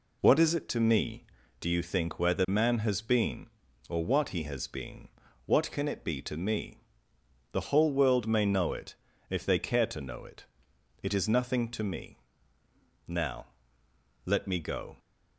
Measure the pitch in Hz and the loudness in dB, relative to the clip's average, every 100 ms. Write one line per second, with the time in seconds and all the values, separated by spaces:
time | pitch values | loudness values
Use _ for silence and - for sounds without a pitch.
0 | _ _ 104 139 160 165 - 120 113 110 | _ _ 4 6 4 2 -2 2 4 4
1 | 64 55 - - _ _ 87 87 85 92 | 2 -8 -16 -20 _ _ -2 0 0 -2
2 | 85 - 87 90 95 101 117 117 110 98 | -2 0 0 2 0 2 2 2 0 -4
3 | - 123 90 58 50 _ _ _ - 85 | 0 0 0 -4 -14 _ _ _ -6 -4
4 | 85 139 147 90 73 69 - 67 58 55 | 0 0 0 -4 -4 -6 -8 -8 -10 -14
5 | 55 _ - _ - 131 156 - 147 113 | -18 _ -20 _ 0 0 0 -4 -4 -4
6 | - 71 - 78 95 107 55 - _ _ | -4 -6 -6 -4 -2 -2 -4 -16 _ _
7 | _ _ _ _ _ - - 147 156 135 | _ _ _ _ _ -4 2 2 4 4
8 | 135 127 113 110 101 98 82 60 - - | 4 4 2 2 2 2 0 -4 -10 -20
9 | _ _ _ 92 - 92 - 120 110 78 | _ _ _ -2 2 2 2 0 0 -2
10 | 65 58 53 - - _ _ _ _ _ | -8 -8 -12 -18 -20 _ _ _ _ _
11 | 98 98 95 120 123 123 117 117 104 80 | -2 0 2 0 2 -2 -2 -4 -4 -4
12 | 52 - _ _ _ _ _ _ _ _ | -8 -20 _ _ _ _ _ _ _ _
13 | - 87 73 58 - _ _ _ _ _ | -6 -2 -2 -6 -14 _ _ _ _ _
14 | _ _ - 98 101 92 78 67 52 - | _ _ -2 -2 0 -4 -2 -6 -8 -16
15 | _ _ _ | _ _ _